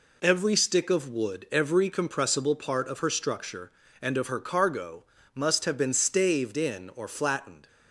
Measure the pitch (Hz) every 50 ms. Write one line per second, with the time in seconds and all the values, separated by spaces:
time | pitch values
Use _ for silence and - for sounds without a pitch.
0 | _ _ _ _ - 175 185 180 190 214 214 - - - - 180 175 - 180 165
1 | 139 135 117 113 110 101 92 90 - - 135 151 151 139 165 185 196 190 - -
2 | 180 160 - - 139 127 - 139 131 147 151 147 - - 135 127 127 131 139 -
3 | - 156 151 - - 135 113 98 - - - 92 90 - _ _ _ - - -
4 | 127 127 131 131 123 - 131 107 - - 175 180 190 190 147 104 90 85 82 87
5 | - _ _ _ - _ _ 131 143 156 156 - - 180 147 123 139 131 127 -
6 | - - - 190 190 185 165 143 127 107 107 147 160 143 107 92 92 92 - -
7 | 110 98 - - 147 143 135 135 - 104 85 76 - _ _ _ _ _